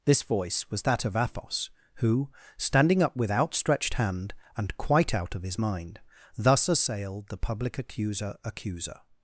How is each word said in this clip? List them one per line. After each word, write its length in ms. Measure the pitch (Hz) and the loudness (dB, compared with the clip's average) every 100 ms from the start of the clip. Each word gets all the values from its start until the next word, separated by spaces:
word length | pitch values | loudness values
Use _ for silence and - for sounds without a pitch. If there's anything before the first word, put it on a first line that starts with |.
This 180 | - 139 | 4 2
voice 460 | - 107 90 - - | 2 -2 2 0 0
was 100 | 104 | -2
that 240 | - 120 | 0 0
of 100 | 110 | 0
Athos, 540 | 104 120 - - - - _ _ | 0 -2 -4 -6 -6 -6 _ _
who, 360 | - 113 120 139 - - - | -2 0 2 -2 -12 -20 -4
standing 460 | - 135 160 185 | 2 4 4 4
up 120 | 160 | 2
with 140 | 123 110 | 0 0
outstretched 680 | 104 139 - - 143 - | 0 2 2 2 0 0
hand 380 | - 107 92 101 - - - | 0 0 -2 -8 -12 -12 -6
and 180 | 101 - | -6 -4
quite 360 | - 147 170 | 2 4 4
out 220 | 101 85 | -2 -4
of 80 | 95 | -8
his 160 | 92 92 | -6 -4
mind, 420 | 110 92 85 95 - - - - | -2 -4 -8 -16 -20 -20 -16 0
thus 340 | 113 135 - | 4 4 4
assailed 600 | - - 104 98 98 101 | 2 2 -2 -6 -8 -10
the 80 | 98 | -4
public 420 | - 110 123 - | -2 -2 -4 -6
accuser 560 | - - 107 104 104 - | -10 -4 -2 -2 -6 -8
accuser. 640 | 113 - 107 87 78 - _ _ | -10 -8 -10 -8 -10 -12 _ _